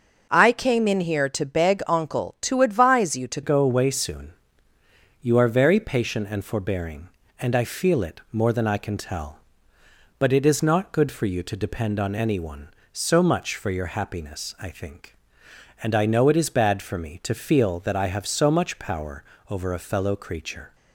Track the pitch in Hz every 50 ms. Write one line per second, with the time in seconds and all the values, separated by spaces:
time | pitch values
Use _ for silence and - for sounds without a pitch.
0 | _ _ _ _ _ _ - 165 196 233 240 - - 262 240 233 220 208 196 196
1 | 175 165 160 147 139 135 - - 151 139 - 160 165 185 202 196 - - 165 165
2 | 160 143 - 123 92 - _ _ - - 269 254 262 247 196 220 247 254 262 247
3 | 208 156 - 131 127 120 - 147 - - 147 139 143 131 120 127 131 135 131 -
4 | - - 76 71 71 78 85 _ _ _ _ _ _ _ _ _ _ _ _ _
5 | _ _ _ _ - 120 117 120 123 120 110 127 131 151 190 220 214 - - 123
6 | 113 - - 113 104 98 107 101 - - - 107 95 107 98 90 85 82 78 73
7 | 85 - _ _ _ _ _ - - 123 123 123 117 - - - - 185 175 127
8 | 92 78 - - - _ - 110 113 117 110 120 113 107 104 101 - - 104 95
9 | - - 95 82 76 73 - - _ _ _ _ _ _ _ _ _ _ _ _
10 | _ _ _ _ 135 127 131 139 131 151 147 - 160 156 160 185 190 - - 160
11 | 151 131 - - 120 101 90 110 - - 107 95 104 98 - - 113 104 104 101
12 | 101 98 101 107 113 113 104 92 82 80 71 71 73 - - _ _ _ _ -
13 | - - 165 170 180 175 127 92 - - - - - 107 92 92 90 82 - 110
14 | 98 - - 87 78 73 76 - - - - - 101 87 - - - 82 71 -
15 | - - _ _ _ _ _ _ _ - - - - - _ _ - 110 107 107
16 | 107 110 110 117 127 143 151 165 156 - _ 127 110 104 101 98 - - 101 90
17 | 80 76 78 85 - - 117 - - - 160 139 117 95 87 87 92 107 98 95
18 | 98 92 90 104 - - - - 151 147 156 170 180 - - - - - 92 78
19 | 76 76 71 71 _ _ - _ _ _ 104 92 92 92 90 87 - - - 98
20 | 95 101 101 - - - 90 80 - - - - - - _ _ _ _